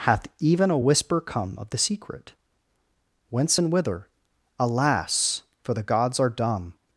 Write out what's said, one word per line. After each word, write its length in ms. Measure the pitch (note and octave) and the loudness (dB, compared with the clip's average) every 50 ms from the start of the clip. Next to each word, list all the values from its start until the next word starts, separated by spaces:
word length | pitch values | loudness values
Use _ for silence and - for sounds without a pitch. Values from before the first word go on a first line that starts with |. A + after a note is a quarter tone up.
Hath 260 | - B2+ A2+ - - - _ _ | 4 2 2 0 -2 -12 _ _
even 320 | E3 D3+ E3+ E3+ F#3+ F3+ | 2 2 4 4 2 2
a 80 | E3 | 2
whisper 420 | C#3 A#2+ C3+ D3 - - _ E3+ E3 | 2 4 4 2 2 0 _ -4 -4
come 380 | D#3+ - - A#2 F#2+ F#2+ A2 | -4 -4 -6 -6 -6 -6 -8
Of 120 | - G#2 - | -12 -10 -8
the 80 | - | -4
secret, 540 | A2+ - - G#3 G3+ - - - - - - - _ _ _ _ _ _ _ _ _ _ _ _ _ _ _ _ _ _ | -4 -2 -2 -4 -6 -6 -12 -14 -14 -14 -20 -20 _ _ _ _ _ _ _ _ _ _ _ _ _ _ _ _ _ _
Whence 320 | _ A#2 A#2+ C#3+ D#3+ - | _ 0 0 2 2 2
and 140 | - F3 D#3+ | 2 2 2
Whither? 380 | E3 F#3 E3 B2 F2+ F2 G#2 _ _ _ _ _ _ _ _ _ _ - | 2 2 2 0 -4 -4 -8 _ _ _ _ _ _ _ _ _ _ -2
Alas! 840 | B2+ A#2+ A#2 B2 C#3 D3 B2+ F#2+ D#2 - - - - - - - _ _ _ _ _ | 0 0 2 2 2 2 2 0 -2 -2 -4 -2 -2 -2 -4 -6 _ _ _ _ _
for 100 | - A#2 | -4 -4
the 80 | G#2+ | -4
gods 380 | G2+ - A#2 A2 A#2+ B2+ B2 - | 0 0 2 2 2 0 2 0
are 100 | C3+ B2 | 0 0
dumb. 460 | A2 - A#2 A#2 A2+ F#2+ F2+ F2 - _ _ _ _ | 0 0 -2 0 -2 -2 -6 -10 -14 _ _ _ _